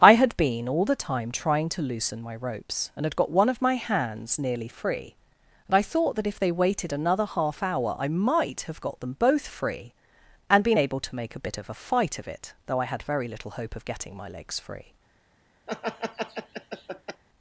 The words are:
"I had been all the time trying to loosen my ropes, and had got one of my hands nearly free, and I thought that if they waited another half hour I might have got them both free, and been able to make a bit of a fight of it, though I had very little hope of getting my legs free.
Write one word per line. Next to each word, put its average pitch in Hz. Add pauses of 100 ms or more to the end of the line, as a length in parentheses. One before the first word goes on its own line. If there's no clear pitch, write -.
"I 202
had 240
been 175
all 247
the 254
time 123
trying 156
to 165
loosen 113
my 117
ropes, 117
and 143
had 156
got 160
one 190
of 254
my 254
hands 117
nearly 123
free, - (520)
and 196
I 202
thought 320
that 208
if 208
they 185
waited 180
another 170
half 156
hour 143
I 139
might 180
have -
got -
them 127
both 269
free, - (560)
and 202
been 220
able 139
to -
make 117
a -
bit -
of 101
a 107
fight -
of 101
it, - (140)
though 127
I 123
had 123
very 143
little 107
hope 117
of 113
getting 104
my 98
legs 87
free. - (2500)